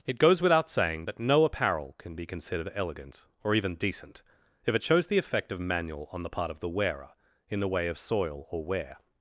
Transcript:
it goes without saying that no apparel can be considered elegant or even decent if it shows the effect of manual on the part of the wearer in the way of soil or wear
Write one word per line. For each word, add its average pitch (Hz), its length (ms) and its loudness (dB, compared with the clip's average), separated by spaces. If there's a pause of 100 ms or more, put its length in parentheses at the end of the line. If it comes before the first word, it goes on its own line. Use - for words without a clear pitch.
it 127 120 -4
goes 165 240 6
without 165 280 4
saying 80 360 0
that - 140 -8
no 139 240 4
apparel 87 540 0
can 82 180 -12
be 85 100 -8
considered 82 480 -6
elegant 76 520 -8 (180)
or 107 100 2
even 98 220 0
decent - 480 -6 (420)
if 113 100 2
it 110 80 2
shows 165 240 4
the 202 100 2
effect - 340 -2
of 95 80 -4
manual 85 540 -4
on 87 100 -6
the 85 60 -6
part 85 220 -4
of 78 80 -10
the 87 100 -4
wearer 85 440 -2 (360)
in 104 120 -2
the 98 60 0
way 90 200 0
of 82 120 -4
soil 78 520 -2
or 82 120 -4
wear 80 360 -4 (220)